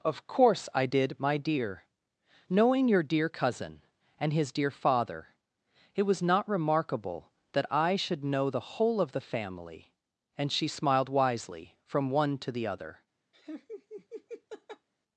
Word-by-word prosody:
"Of 160 -1 -3
course 245 -8 +4
I 130 0 +2
did, 135 0 0
my 140 +2 +1
dear. 135 - -3 0.7
Knowing 250 +7 +5
your 195 -6 +5
dear 160 +1 0
cousin 90 - -4 0.4
and 150 +1 0
his 150 -4 0
dear 145 -1 0
father, 120 - -1 0.7
it 200 - +2
was 200 -3 +1
not 180 +4 +3
remarkable 160 - -2 0.2
that 140 - +1
I 170 +5 +3
should 180 -5 -3
know 135 -1 0
the 125 -2 -6
whole 225 -2 +2
of 155 -7 -1
the 135 -2 -5
family," 90 -8 -9 0.4
and 145 -1 -3
she 160 - +1
smiled 135 -3 +1
wisely 130 -11 -1
from 140 -3 -2
one 145 0 +1
to 135 - -7
the 120 -3 -4
other. - - -9
145 Hz, 140 wpm, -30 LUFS, 130-165 Hz, 0.7 s, Knowing